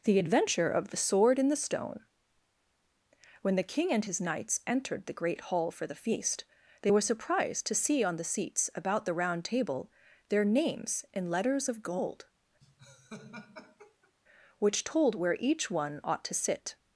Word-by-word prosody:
The 205 -3 +5
Adventure 240 - +3
of - - -1
the - - 0
Sword 225 +7 +6
in 270 +1 +4
the 300 - +2
Stone 290 - -4 1.4
When 195 -1 +1
the 185 - +1
king 320 +4 -1
and 220 -6 +2
his 190 -3 -3
knights 175 +5 -1
entered 255 -4 -2
the - - -8
great 170 0 -4
hall 170 -3 0
for - - -7
the 140 - -10
feast, 215 +8 -2 0.4
they 205 -2 +4
were 205 +1 +7
surprised 235 - 0
to - - 0
see 295 -5 +3
on 180 -5 0
the 165 - -7
seats 195 +3 0
about 205 +2 -1
the 175 - -1
Round 175 -1 -1
Table 245 +6 -3 0.4
their 205 0 +4
names 250 +3 +1
in 185 -3 -4
letters 260 +10 +1
of 225 -4 -5
gold, 175 +1 -5 2.3
which 205 -2 +2
told 295 -8 +3
where 175 -3 0
each 300 +2 0
one 150 -4 -3
ought - - -2
to - - -6
sit. - - -1
210 Hz, 165 wpm, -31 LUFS, 180-260 Hz, 2.3 s, were